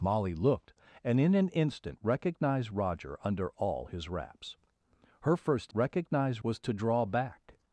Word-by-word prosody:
Molly 100 -1 +2
looked, 80 - +1 0.3
and 120 +1 +3
in 170 +8 +6
an 190 -1 +5
instant 155 -6 -1
recognized 135 - 0
Roger 95 -4 -3
under 100 -2 -1
all 60 - -2
his 85 +3 -9
wraps. 90 0 -8 0.7
Her 160 +4 +4
first 145 -10 -1
recognized 135 - 0
was 115 -1 -1
to 125 - -2
draw 115 +3 +2
back. 120 +5 -4
120 Hz, 150 wpm, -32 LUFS, 100-145 Hz, 0.7 s, in